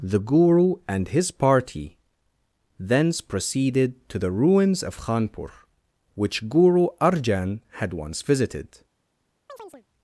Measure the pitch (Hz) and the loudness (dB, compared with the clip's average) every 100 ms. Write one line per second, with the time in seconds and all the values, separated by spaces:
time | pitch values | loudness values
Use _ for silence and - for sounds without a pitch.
0 | 92 101 107 151 170 170 185 175 - 98 | -2 -4 2 4 6 6 4 0 -4 -4
1 | 92 147 180 - 135 131 127 - 73 _ | -2 -2 -2 0 2 2 0 -12 -14 _
2 | _ _ _ _ _ _ _ - 95 127 | _ _ _ _ _ _ _ -16 0 2
3 | 165 165 _ 98 - 135 135 131 131 127 | 2 -2 _ -6 -2 -2 0 2 0 -4
4 | _ 98 92 95 151 196 196 185 - - | _ -4 -4 0 2 4 2 0 -4 -8
5 | - 113 110 - 73 - _ _ _ _ | -4 -2 -2 -6 -14 -16 _ _ _ _
6 | _ - 104 - 110 151 180 175 170 - | _ -4 -4 -4 -2 4 4 4 0 0
7 | 165 175 117 95 92 104 _ - 101 85 | 0 0 -2 -2 -2 -6 _ -8 -8 -6
8 | 76 80 - 139 120 76 - _ _ _ | -10 -10 -2 0 0 -6 -14 _ _ _
9 | _ _ _ _ _ 523 415 269 _ _ | _ _ _ _ _ -20 -18 -20 _ _